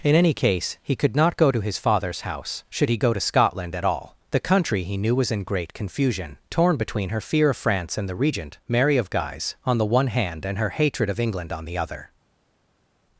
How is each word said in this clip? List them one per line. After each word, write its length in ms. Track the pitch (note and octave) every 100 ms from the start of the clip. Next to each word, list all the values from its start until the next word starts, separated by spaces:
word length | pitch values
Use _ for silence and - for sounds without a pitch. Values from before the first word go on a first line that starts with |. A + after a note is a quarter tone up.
In 120 | D3+
any 180 | D#3 F3
case 460 | - A#2 F2+ - -
he 140 | -
could 200 | C3+ C3+
not 220 | A#2 E3 -
go 140 | D3+
to 100 | A#2
his 160 | G2+ -
father's 440 | A#2+ G#2 F#2+ -
house. 420 | F#2+ D2+ - - _
Should 200 | - D3
he 80 | A2+
go 160 | B2
to 60 | G2+
Scotland 560 | - C3+ G#2+ F#2+ F2
at 100 | F2+
all? 320 | F#2+ D#2+ - _ _
The 80 | C3
country 440 | - F#3+ E3+ G2+
he 140 | F2 G2
knew 160 | A2
was 180 | B2 B2
in 120 | G#2+
great 300 | F#2 G2 E2+
confusion, 640 | - G#2 - C3+ F#2+ D#2 C#2+ _
torn 280 | - F3 C#3
between 320 | A2+ A2 F#2+
her 120 | A2
fear 300 | - D#3 D3+
of 60 | B2+
France 400 | A#2+ G2 E2+ -
and 120 | G2
the 60 |
Regent, 420 | F#2 D3+ C#3+ D2+ - -
Mary 300 | A#2+ C#3+ C#3
of 120 | F#2+
Guise, 460 | G2 C#2+ - - -
on 120 | - A#2+
the 140 | G#2+
one 160 | A#2+ C3+
hand 380 | A2+ F#2 D#2+
and 120 | F#2+ G2
her 120 | A2
hatred 400 | - D3+ - G2+
of 100 | G2
England 340 | A#2 F#2+ E2
on 120 | D#2+
the 120 | D#2+ F2
other. 340 | E2 - - _ _ _ _ _ _ _ _ _ _